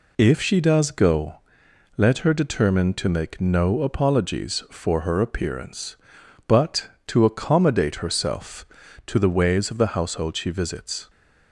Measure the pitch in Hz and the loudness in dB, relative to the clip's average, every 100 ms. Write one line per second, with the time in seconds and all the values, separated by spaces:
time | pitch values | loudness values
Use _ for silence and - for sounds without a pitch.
0 | _ - 110 156 - 190 160 156 147 - | _ 2 4 4 2 2 2 2 0 2
1 | 92 78 76 - _ _ _ _ _ - | 2 2 -4 -12 _ _ _ _ _ 2
2 | 107 131 165 156 147 - 104 92 90 92 | 2 4 0 0 -2 0 2 4 0 0
3 | 98 85 80 - 92 90 87 120 135 - | -2 -2 -4 -4 0 2 2 0 -2 0
4 | 139 139 90 60 - - - - - 82 | 0 2 0 -6 -6 -8 -10 -8 -2 -2
5 | 82 87 113 - 76 65 - - - - | 0 -2 -2 -4 -6 -6 -12 -14 -16 -16
6 | _ - - - - 113 156 - - _ | _ -20 -20 -20 2 2 4 -6 -10 _
7 | - 120 113 - - 160 175 104 76 - | -2 2 2 2 0 2 4 2 -2 -4
8 | 85 - 76 - - - - - - - | -6 -4 -6 -6 -12 -20 -20 -20 -20 -20
9 | - 110 98 87 87 92 104 113 107 95 | -4 0 2 2 2 0 -2 -2 -2 -2
10 | 85 - 80 - 92 90 85 69 - - | -6 -6 -6 -6 -6 -4 -6 -8 -12 -14
11 | - _ _ _ _ | -14 _ _ _ _